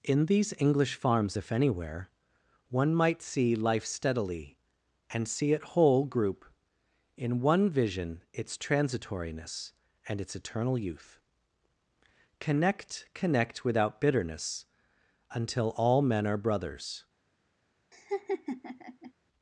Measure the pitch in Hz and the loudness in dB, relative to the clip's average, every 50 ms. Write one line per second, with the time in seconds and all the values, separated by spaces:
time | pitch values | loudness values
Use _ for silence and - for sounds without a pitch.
0 | - - 135 143 156 160 202 208 208 - - - 143 143 147 139 143 127 - - | 0 2 2 2 4 4 2 2 2 0 -2 0 2 2 4 4 2 0 -2 -2
1 | - 131 117 113 107 98 - 104 - - 117 113 143 139 104 87 85 78 78 85 | 2 2 4 4 2 0 -2 -4 -4 -2 0 2 2 2 0 -2 -6 -8 -8 -10
2 | 95 _ _ _ _ _ _ _ _ _ _ _ _ _ 123 127 139 156 165 165 | -10 _ _ _ _ _ _ _ _ _ _ _ _ _ -2 0 2 2 2 2
3 | 165 165 165 165 - - - 143 127 117 117 107 110 113 113 110 - - - - | 2 2 0 -2 -10 -6 0 2 2 4 2 2 2 2 2 0 -2 -6 -10 -4
4 | - 143 123 120 104 90 87 82 71 71 _ _ _ _ _ _ _ _ _ _ | -2 0 0 0 -2 -2 -4 -8 -8 -14 _ _ _ _ _ _ _ _ _ _
5 | _ _ - 113 113 - - - 151 143 151 151 - - - 175 165 143 127 131 | _ _ -4 -4 -4 -4 -4 -2 2 2 0 0 -2 -2 4 6 6 8 6 6
6 | 143 135 120 123 107 98 92 _ - - _ _ _ _ _ _ _ _ _ _ | 2 2 0 0 0 0 0 _ -12 -20 _ _ _ _ _ _ _ _ _ _
7 | _ _ _ - 135 117 123 120 123 143 165 185 208 202 156 135 120 104 90 95 | _ _ _ -8 -4 -2 -2 0 2 2 4 4 2 2 2 2 0 2 0 -4
8 | 87 82 82 87 _ _ - - 110 - - - - - 147 143 147 135 120 117 | -6 -6 -8 -12 _ _ -10 -10 -10 -10 -10 -12 -2 0 2 2 2 0 -2 -6
9 | - - 107 92 85 82 80 78 82 - - - - - _ _ _ _ _ _ | -6 -6 -6 -6 -6 -6 -8 -10 -12 -12 -12 -12 -12 -14 _ _ _ _ _ _
10 | _ - 110 98 95 - - 92 - - - 113 113 127 131 123 104 90 78 73 | _ -8 -6 -6 -6 -8 -10 -12 -12 -6 -4 -2 -2 0 -2 -2 -2 -4 -6 -8
11 | - - - _ _ _ _ _ _ _ _ _ _ _ _ _ _ _ _ _ | -14 -20 -20 _ _ _ _ _ _ _ _ _ _ _ _ _ _ _ _ _
12 | _ _ _ _ _ _ _ _ - 156 147 147 165 185 202 - - _ - - | _ _ _ _ _ _ _ _ -2 0 0 2 2 2 0 -2 -10 _ -14 -14
13 | - _ _ - - 180 147 120 117 117 - - - 127 110 113 107 107 - _ | -14 _ _ -4 0 2 2 2 2 0 -4 -4 -4 0 2 2 2 0 0 _
14 | 143 143 135 120 87 80 80 80 - - - - - _ _ _ _ _ _ _ | 0 2 2 2 -2 -2 -6 -8 -10 -10 -10 -10 -14 _ _ _ _ _ _ _
15 | _ _ _ _ _ _ - 120 117 - - 127 110 110 - - 113 120 123 139 | _ _ _ _ _ _ -6 -6 -6 -4 -2 -2 -2 -2 0 2 4 4 4 4
16 | 143 127 113 107 104 104 104 104 101 113 104 98 90 76 67 60 - - - - | 4 4 2 2 2 0 -2 0 0 -2 -2 -2 -4 -8 -10 -10 -12 -14 -14 -14
17 | - _ _ _ _ _ _ _ _ _ _ _ _ _ _ _ _ _ - - | -18 _ _ _ _ _ _ _ _ _ _ _ _ _ _ _ _ _ -20 -20
18 | - - 403 392 - - 392 370 - - 254 - - - 254 - - - 254 _ | -8 -6 -6 -6 -2 -4 -6 -6 -4 -10 -10 -8 -10 -16 -16 -16 -18 -20 -20 _
19 | - 254 _ _ _ _ _ _ | -20 -20 _ _ _ _ _ _